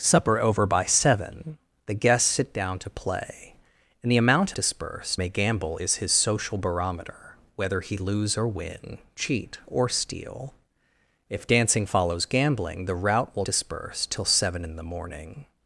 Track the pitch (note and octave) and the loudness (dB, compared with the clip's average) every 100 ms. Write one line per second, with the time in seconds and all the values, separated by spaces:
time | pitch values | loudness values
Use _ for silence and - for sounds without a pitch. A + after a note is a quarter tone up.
0 | - E3+ - A2 A2 G#2+ G2+ F#2 F#2 - | 6 4 6 4 4 4 4 2 4 4
1 | D3+ G#2+ F#2+ - D#3+ D3+ _ _ - G#2+ | 6 4 0 -10 -14 -14 _ _ -8 2
2 | A#2+ A#2+ - - B2+ - F#2 F#2 G2+ - | 4 6 4 0 -2 -4 -4 -6 -8 -8
3 | F#2+ F#2 - - - - _ _ _ _ | -4 -4 -6 -14 -20 -20 _ _ _ _
4 | A#2+ A#2+ A#2 C#3+ G3 - - - D#2 - | 2 4 6 4 2 -2 -4 -4 -10 -10
5 | - - F2+ G2+ G2+ A2 D#2+ E2 F2 - | -8 -4 -2 0 0 0 -2 -4 -2 -2
6 | F2+ - - G#2+ - G2+ F2+ F2 F2+ F2 | 0 2 2 0 -2 -2 -2 0 -2 -4
7 | - - - - _ - F#2+ F#2+ - G2+ | -10 -16 -20 -20 _ -6 -2 -2 -2 -4
8 | F#2 G#2 G#2 A2 A#2 F2+ E2 E2 - - | -2 0 0 0 -2 -4 -8 -10 -14 -14
9 | _ - - B2 F2+ - - C3+ B2 - | _ -8 -2 -2 -4 -16 -4 0 0 0
10 | - - - - C3+ _ _ _ _ _ | -4 -8 -10 -12 -14 _ _ _ _ _
11 | _ _ _ G2+ - A#2+ A#2 A#2 G2+ G2+ | _ _ _ -10 2 4 4 2 2 2
12 | F2 E2+ - C3 D3 A#2 E2+ D#2+ F#2 F2+ | 2 0 0 2 2 2 -2 -4 -4 0
13 | G#2 A2 C3 - F#2 - - D#2+ - - | 2 2 0 -2 -2 -2 -4 -10 -8 -8
14 | - - F#2+ - G2 E2+ E2 D#2+ E2 F2 | -6 -4 0 2 0 -2 -8 -8 -8 -8
15 | E2+ D2+ D#2+ D3 C#3+ _ | -8 -10 -12 -16 -20 _